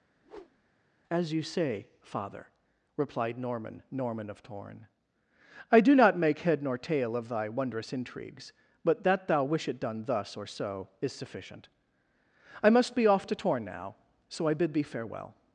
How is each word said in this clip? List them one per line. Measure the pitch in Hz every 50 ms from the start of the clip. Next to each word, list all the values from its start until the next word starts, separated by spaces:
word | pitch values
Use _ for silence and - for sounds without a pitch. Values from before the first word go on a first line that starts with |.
| _ _ _ _ _ _ 415 415 359 _ _ _ _ _ _ _ _ _ _ _ _ _
"As | 170 170 180 151
you | 156 160 147
say, | - - 190 165 135 110 98 - _ _ _
Father," | _ - - 120 101 98 92 110 - _ _ _ _ _ _ _ _ _ _
replied | - 143 131 - 131 117 117 117 123
Norman | 127 123 123 117 110 107 101 98 - _
Norman | 139 131 131 120 113 113 107 104
of | 98 -
Torn. | - - 104 101 104 104 107 110 110 _ _ _ _ _ _ _ _ _ _ _ _ _ - - - _
"I | 233 226
do | 196 247 294
not | 262 240 202 175 175
make | 165 156 143 -
head | - 175 156 143 143
nor | 135 123 123
tail | - - 165 143 123 113 113
of | 120 113 113
thy | 123 110 107 107
wondrous | 113 131 135 127 110 113 110 -
intrigues, | 143 131 120 - - - - - - - - - _ _ _ _ _ _ _
but | 165 156 - -
that | 185 190 - 185 -
thou | 170 147 135
wish | 139 160 156 - 156
it | 123 127
done | 147 117 113 110 110
thus | 120 123 104 98 - -
or | 107 101 -
so | - - 131 104 98 95 95 _ _ _
is | - 131
sufficient. | - - 135 - - 95 - - - 113 - _ _ _ _ _ _ _ _ _ _ _ _ _ _ _ _ - - - -
I | 214
must | 226 247 240 - -
be | 247 226
off | 208 196 190 - -
to | 214
Torn | - - 190 147 123 107
now, | 98 92 87 92 98 104 _ _ _ _ _ _ _
so | - - - 156
I | 156
bid | 151 175 160 147
thee | 156
farewell." | 143 - - 120 113 101 95 98 98 101 - _ _ _